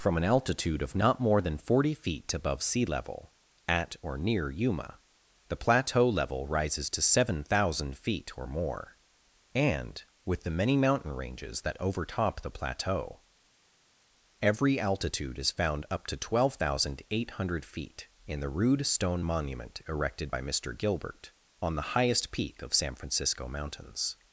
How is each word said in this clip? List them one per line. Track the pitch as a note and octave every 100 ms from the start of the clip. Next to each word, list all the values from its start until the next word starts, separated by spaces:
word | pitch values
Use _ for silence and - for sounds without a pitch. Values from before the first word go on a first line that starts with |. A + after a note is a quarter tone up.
From | G2+ E2+
an |
altitude | F2 C3 - E2 F2 D2+
of | C#2+
not | F#2+ A2 -
more | A#2+ G#2
than | F2 D2+
forty | - B2 D3
feet | D3+ - D2+ -
above | D#2+ D2+ C#2
sea | - B2
level, | A2+ C2+ - G1+ - _ _ _ -
at | E2+ E2 -
or | D#2+ C2+
near | F2+ A2 C#2+
Yuma, | D2 B2 E2 - - _ _ _ _ _
the |
plateau | F2 - A#2+ C3 B2 B2
level | F#2 C2+ C2 C#2
rises | D2+ D#2 - C#2+
to | -
seven | - - B2+ D#2
thousand | D2 G#2 G2 D2+ C#2+
feet | C2 - F2+ -
or | - B1+
more, | D2 D#2+ G1+ G1+ - _ _ _ _ _
and, | B2 C#3+ C#2+ A#1 - - _
with | - F2
the | F2+
many | E2 A2
mountain | C#3 C3+ C#3 D#2
ranges | C2 B1+ B1+ - A#1
that | - -
overtop | F#2+ F#2 D#2+ - G#2 -
the | -
plateau, | - C2+ B1+ - F#2+ G1+ - _ _ _ _ _ _ _ _ _ _ _ _
every | G#2 G#2+ C#3 C3+
altitude | G2 G2 D#2 - C#2 B1
is | C2+
found | - E2 D2 -
up | F2+ -
to | D2+
twelve | - A#2 C3+
thousand | - D2+ C2+ D2 C#2 -
eight | G#2+ A#2
hundred | - F#2 E2+
feet | - - C#2 - - _
in | - D2
the | C#2+
rude | D2 A#2+ C#3 C#3
stone | - F#2 F2+
monument | E2+ E2 C#2+ B1 A#1 - -
erected | D#2 C#2+ - D2+
by | B1+
Mister | C2+ - -
Gilbert | A#1 G#2 F2+ - - - _ _ _
on | E2+ D#2
the | -
highest | B2 B2 A#2 -
peak | - D#2 -
of | -
San | - C#2+
Francisco | C2 C2+ - - - B1
mountains. | C#2 D2 - - - - - _